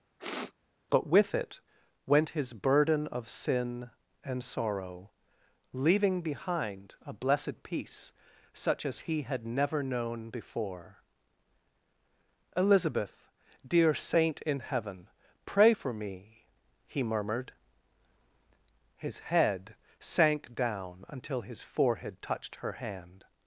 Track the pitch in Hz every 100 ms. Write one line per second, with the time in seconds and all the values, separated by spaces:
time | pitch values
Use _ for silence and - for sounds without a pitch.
0 | _ _ - - - _ _ _ _ -
1 | - 175 208 120 - - _ _ _ _
2 | - 143 156 156 127 110 135 143 147 151
3 | 151 123 117 - - 127 123 120 123 _
4 | _ _ 147 127 123 - 113 98 92 90
5 | 98 _ _ _ _ _ _ 127 143 202
6 | 196 180 160 139 - 175 110 98 98 -
7 | - 110 131 131 - - - 160 104 -
8 | - _ _ _ _ - - 147 143 -
9 | - 156 120 127 113 123 143 151 135 127
10 | 117 117 113 113 - 123 104 90 87 101
11 | _ _ _ _ _ _ _ _ _ _
12 | _ _ _ _ _ - 202 196 165 117
13 | 104 _ _ _ _ - 131 170 165 147
14 | - 175 165 151 - 139 - 127 107 92
15 | 87 _ _ _ - 196 220 220 135 110
16 | 104 92 107 110 _ _ _ _ _ 143
17 | 117 107 104 117 127 - _ _ _ _
18 | _ _ _ _ _ _ _ _ _ _
19 | 147 - - 170 123 95 95 - _ _
20 | - - 156 151 - 117 120 104 92 90
21 | - 135 - 131 107 117 - - 131 113
22 | 117 95 - - - - 113 95 120 95
23 | 87 95 - _